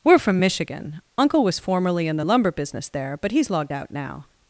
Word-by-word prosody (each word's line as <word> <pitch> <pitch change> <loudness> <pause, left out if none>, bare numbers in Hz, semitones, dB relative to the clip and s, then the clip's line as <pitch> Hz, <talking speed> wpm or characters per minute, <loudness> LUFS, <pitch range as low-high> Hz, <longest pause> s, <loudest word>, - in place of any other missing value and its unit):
"We're 350 +3 +9
from 205 - +1
Michigan. 165 -3 -2 0.2
Uncle 290 +3 +4
was 180 -7 +1
formerly 180 -3 0
in 155 - -2
the 155 0 -2
lumber 225 -1 +3
business 145 -1 -6
there, 140 0 -7
but 205 +1 -3
he's 295 -4 +2
logged 155 -5 -2
out 140 - -8
now." 145 0 -9
175 Hz, 215 wpm, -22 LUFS, 150-215 Hz, 0.2 s, We're